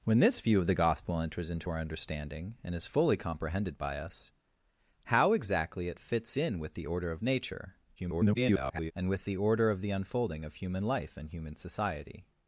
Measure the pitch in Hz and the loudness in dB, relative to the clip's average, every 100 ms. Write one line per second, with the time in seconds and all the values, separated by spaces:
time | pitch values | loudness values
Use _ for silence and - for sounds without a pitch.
0 | - 110 208 - 117 101 87 85 82 78 | 4 6 6 4 4 4 4 4 4 2
1 | - 85 82 - 80 85 87 82 80 78 | 0 -2 -2 -4 -4 -4 -2 -4 -4 -6
2 | - 76 73 76 90 120 - 85 - 143 | -6 -6 -4 -6 -8 -8 -6 -4 0 2
3 | 165 98 87 78 82 95 95 73 73 71 | 4 2 0 -4 -2 -2 -2 -4 -4 -4
4 | 80 - - _ _ _ _ _ _ _ | -6 -10 -16 _ _ _ _ _ _ _
5 | - 120 170 220 101 90 80 95 87 - | 2 4 4 4 2 0 0 -4 -6 -6
6 | - 117 - 131 160 92 78 - 73 87 | -2 -2 0 -2 -2 -2 -4 -6 -4 -2
7 | 87 82 117 127 - - - _ _ _ | -2 -2 0 0 -2 -10 -12 _ _ _
8 | 90 85 104 104 123 98 67 - 82 92 | -2 2 4 4 4 2 2 -4 -6 -2
9 | 92 95 - 95 104 110 110 95 101 98 | 0 0 -2 0 2 4 2 2 -2 -2
10 | 95 127 113 78 78 - 92 95 104 127 | -2 -2 -2 -4 -8 -6 -4 -2 0 -2
11 | 73 - 76 85 78 76 85 - 104 76 | -4 -10 -8 -8 -8 -8 -8 -2 -2 -4
12 | 71 - - _ | -10 -14 -18 _